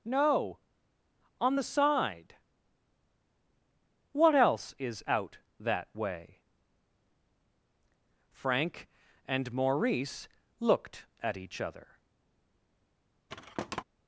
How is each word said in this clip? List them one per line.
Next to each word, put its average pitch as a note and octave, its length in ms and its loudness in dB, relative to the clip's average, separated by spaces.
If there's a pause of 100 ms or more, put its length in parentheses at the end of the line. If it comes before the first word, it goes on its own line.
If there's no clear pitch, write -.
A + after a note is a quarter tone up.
"No, A#3+ 580 0 (760)
on C4 180 2
the C4+ 80 0
side." G#3 720 0 (1800)
"What D#4 200 6
else G#3 460 4
is A#2+ 280 -4
out A2 320 -2 (180)
that G#2+ 380 -4
way?" F#2 480 -8 (1900)
Frank C3+ 580 -2 (380)
and C3 260 -2
Maurice C3+ 760 -2 (320)
looked - 480 0 (120)
at A2 160 -4
each F#2 240 -12
other. E2 380 -8 (2000)